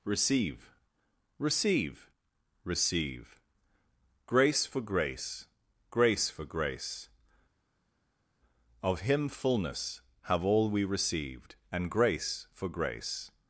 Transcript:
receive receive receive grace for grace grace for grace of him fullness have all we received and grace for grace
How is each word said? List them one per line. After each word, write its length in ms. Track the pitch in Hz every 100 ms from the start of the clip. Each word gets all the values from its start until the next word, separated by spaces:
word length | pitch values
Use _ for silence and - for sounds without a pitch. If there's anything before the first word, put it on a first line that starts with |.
receive 680 | - 104 - 139 90 64 - _ _ _ _ _ _ _
receive 720 | 147 - 214 165 78 62 - _ _ _ _ _
receive 760 | 87 85 - 87 73 62 57 - _ _ _ _ _ _ _ _
grace 400 | - 123 139 147
for 160 | - 139
grace 640 | 110 95 73 64 - - - _ _ _ _
grace 360 | 117 120 101 -
for 160 | -
grace 680 | 78 82 73 64 - - - _ _ _ _ _ _ _ _ _ _ _ _ _ _ _ _ _
of 200 | 95 90
him 260 | 101 143 147
fullness 720 | - 131 120 82 62 - - _ _ -
have 160 | 87 92
all 240 | 107 110
we 160 | 104 98
received 680 | 98 - 85 69 62 - - _
and 220 | 90 90
grace 560 | 107 117 78 - - -
for 160 | - 95
grace 600 | 85 73 58 - - - _